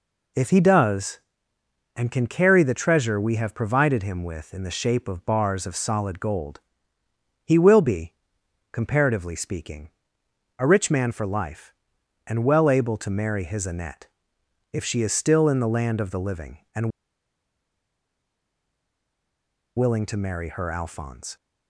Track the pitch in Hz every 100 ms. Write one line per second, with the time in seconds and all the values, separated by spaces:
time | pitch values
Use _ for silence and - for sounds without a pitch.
0 | _ _ _ - 127 190 185 185 110 98
1 | - - _ _ _ _ _ _ _ -
2 | 120 131 117 - 185 185 139 117 - 165
3 | 113 104 110 113 110 - 107 127 151 123
4 | 98 90 85 80 - 92 92 - 120 123
5 | - 87 - 110 101 95 92 - - 107
6 | 101 90 107 98 73 73 _ _ _ _
7 | _ _ _ _ - 165 180 220 135 87
8 | 82 _ _ _ _ _ _ - 113 143
9 | 143 110 87 80 - 90 - 76 73 _
10 | _ _ _ _ _ - 135 202 - 143
11 | 123 - 101 104 82 71 - _ _ _
12 | _ _ - 113 120 151 156 131 120 107
13 | - 98 107 104 82 107 92 87 82 -
14 | - _ _ _ _ _ _ - - 120
15 | 107 - - 156 156 135 113 117 117 110
16 | 98 92 95 87 69 65 _ 107 113 -
17 | _ _ _ _ _ _ _ _ _ _
18 | _ _ _ _ _ _ _ _ _ _
19 | _ _ _ _ _ _ _ - 123 113
20 | 107 104 98 87 85 - 87 85 82 -
21 | 69 62 - - _ _